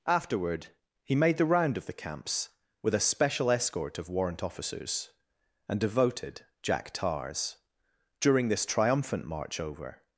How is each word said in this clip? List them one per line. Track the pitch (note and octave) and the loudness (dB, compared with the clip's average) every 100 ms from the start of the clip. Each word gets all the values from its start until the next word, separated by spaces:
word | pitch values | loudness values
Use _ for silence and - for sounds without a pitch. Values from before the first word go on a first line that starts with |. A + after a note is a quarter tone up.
Afterward | - E3+ - A2 F2 E2 - _ _ _ | 2 0 2 0 0 -2 -6 _ _ _
he | - | 0
made | C#3 D#3+ D#3 | 4 4 4
the | |
round | D#3+ F3 E3 G2+ | 4 4 2 0
of | |
the | - | -6
camps | - - D2+ - - - _ _ _ | -8 -8 -8 -4 -4 -4 _ _ _
with | A2 | 0
a | G#2 | 2
special | - - C#3+ - B2 | 0 2 0 2 2
escort | B2 - F2 D2 - | 2 0 -2 -4 -6
of | E2+ | -4
warrant | F#2 F#2 E2+ | -2 -2 -2
officers | F#2 - - - - - - _ _ _ _ _ - | -6 -6 -8 -8 -6 -6 -6 _ _ _ _ _ -4
and | G2+ | -2
devoted | G#2+ A2+ B2 B2 C#2 - - _ | 0 4 2 2 -10 -12 -20 _
Jack | - D#2+ - | -2 -2 -2
Tars. | - F#2 D2+ C2 - - - _ _ _ _ _ _ | -4 -2 -2 -6 -6 -8 -10 _ _ _ _ _ _
During | C#3+ C3 A#2+ | 4 4 4
this | G2+ | 0
triumphant | - - A2 C#3 C3+ G#2 | 0 2 4 2 0 -4
march | C#2 D#2+ - - | -4 -6 -6 -6
over | D#2 C#2+ C2 - _ | -6 -6 -12 -12 _